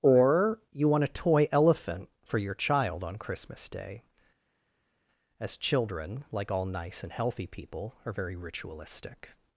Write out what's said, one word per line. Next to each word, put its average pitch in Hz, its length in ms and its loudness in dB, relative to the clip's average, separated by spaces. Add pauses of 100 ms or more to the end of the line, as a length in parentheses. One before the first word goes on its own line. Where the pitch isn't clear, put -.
Or 147 580 6 (120)
you 147 160 0
want 147 160 4
a 139 40 2
toy 151 440 4
elephant 147 580 2 (140)
for - 140 -2
your 98 180 -2
child 98 500 0
on 92 140 -8
Christmas - 500 -6
Day; 98 360 -12 (1400)
as - 180 -4
children, 107 720 -2
like 101 200 -4
all 95 140 0
nice 90 380 -6
and 92 100 -12
healthy 117 340 -4
people, 80 480 -10 (100)
are 113 80 -6
very 92 240 -6
ritualistic. - 960 -12 (260)